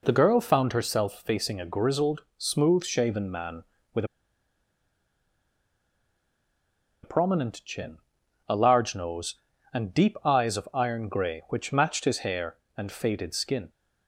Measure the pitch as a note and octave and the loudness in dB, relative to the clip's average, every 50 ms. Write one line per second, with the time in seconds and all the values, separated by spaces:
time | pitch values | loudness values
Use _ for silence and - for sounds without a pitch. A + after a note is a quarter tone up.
0 | - - A#2+ B2+ C#3+ G3 A#3 A#3+ - - D#3 C3+ C3 B2 - A#2+ G#2+ - - A2+ | 2 4 4 6 6 6 4 2 4 4 2 4 4 2 0 -2 -2 0 0 0
1 | G#2 G2 - - - - A2+ G2+ - - G#2+ F#2+ F2+ F2 F2+ G2 G#2+ C3 C#3 C#3+ | 0 0 -4 -8 -4 -4 -2 -2 -2 -4 -6 -6 -8 -6 -2 0 0 0 2 2
2 | D3 D3 D3+ D3 _ _ _ _ - - - D3 D3 D#3+ F3+ F3+ F3 - - B2+ | 0 0 -2 -4 _ _ _ _ -8 -4 0 2 4 4 4 2 0 -2 0 0
3 | A#2+ A#2+ G#2 G#2 G2+ F#2+ F2+ E2+ E2+ E2+ E2 E2 - _ _ _ _ _ _ A#2 | 0 2 0 -2 -4 -4 -6 -6 -8 -8 -10 -12 -16 _ _ _ _ _ _ -4
4 | G2+ - _ _ _ _ _ _ _ _ _ _ _ _ _ _ _ _ _ _ | -4 -4 _ _ _ _ _ _ _ _ _ _ _ _ _ _ _ _ _ _
5 | _ _ _ _ _ _ _ _ _ _ _ _ _ _ _ _ _ _ _ _ | _ _ _ _ _ _ _ _ _ _ _ _ _ _ _ _ _ _ _ _
6 | _ _ _ _ _ _ _ _ _ _ _ _ _ _ _ _ _ _ _ _ | _ _ _ _ _ _ _ _ _ _ _ _ _ _ _ _ _ _ _ _
7 | - _ - D#3 F3 F#3+ F#3+ E3 C3 A2+ - - _ - - - A2 - D#2+ - | -20 _ 0 0 2 2 2 0 0 -2 -6 -10 _ -12 -10 -10 -10 -10 -12 -20
8 | _ _ _ _ _ _ _ _ _ - G#2+ G#2 A#2 B2 B2+ A#2+ A2+ - - G2 | _ _ _ _ _ _ _ _ _ -4 0 4 6 6 6 6 4 0 -6 -6
9 | F2 E2+ E2+ E2+ E2+ - - _ _ _ _ _ _ _ - B2+ A2+ F#2+ F#2 D3+ | -6 -6 -6 -6 -8 -10 -12 _ _ _ _ _ _ _ -6 -6 -6 0 2 2
10 | F#3+ G#3+ - - - D#3 B2 B2+ A#2+ A#2 F#2+ G2+ - - - C3+ B2 A#2+ A#2 A#2 | 2 2 2 -2 0 2 2 2 2 2 -2 -4 -6 -6 -2 -2 -2 0 -2 -4
11 | A2+ G2+ - G2 F#2 F2 D#2+ D#2+ - - - A#2 - - C3+ C#3 D3+ D#3+ - - | -6 -4 -2 -2 0 0 -2 -6 -6 -6 -6 -6 -4 -2 2 2 2 2 0 0
12 | - C#3+ A#2 - - G#2 F#2 F2+ F2 E2 - _ _ _ _ - G2+ G2 - - | 0 0 0 0 -4 -4 -4 -4 -4 -6 -8 _ _ _ _ -10 -10 -10 -8 -2
13 | - A#2 G#2+ F#2 F#2+ F2+ - - - - C#3 B2 F2+ - _ _ _ _ _ _ | -2 -2 -2 -2 -4 -8 -6 -8 -4 -4 -4 -4 -4 -10 _ _ _ _ _ _
14 | _ | _